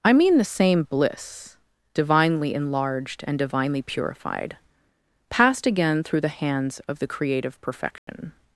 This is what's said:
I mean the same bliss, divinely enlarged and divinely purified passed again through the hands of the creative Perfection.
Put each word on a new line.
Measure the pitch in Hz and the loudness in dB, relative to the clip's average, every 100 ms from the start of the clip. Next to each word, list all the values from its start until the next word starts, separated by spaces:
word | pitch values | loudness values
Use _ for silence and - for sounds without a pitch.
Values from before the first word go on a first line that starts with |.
I | 214 | 6
mean | 262 359 330 | 6 6 4
the | |
same | 202 - 185 175 | 2 2 4 4
bliss, | 151 139 143 - - - - _ _ _ _ | 0 0 0 -2 -16 -16 -20 _ _ _ _
divinely | - 151 156 160 160 147 | -4 2 4 4 0 -2
enlarged | 143 143 139 135 131 135 - - | -4 -2 -2 -2 -4 -8 -10 -6
and | 143 | -4
divinely | 139 135 135 139 | -2 0 -2 -4
purified | - - - - - 50 - - _ _ _ _ _ _ _ | -6 -6 -6 -6 -8 -8 -8 -12 _ _ _ _ _ _ _
passed | - 247 262 | 4 4 4
again | 254 185 160 156 | 0 2 2 0
through | 160 156 | 0 -2
the | 151 - | -2 -2
hands | 147 139 135 - - | -2 -2 -4 -6 -10
of | 147 | -6
the | 143 | -6
creative | - 143 135 127 - | -4 -2 -2 -4 -8
Perfection. | - - - - - - 160 _ _ | -10 -8 -8 -10 -18 -16 -16 _ _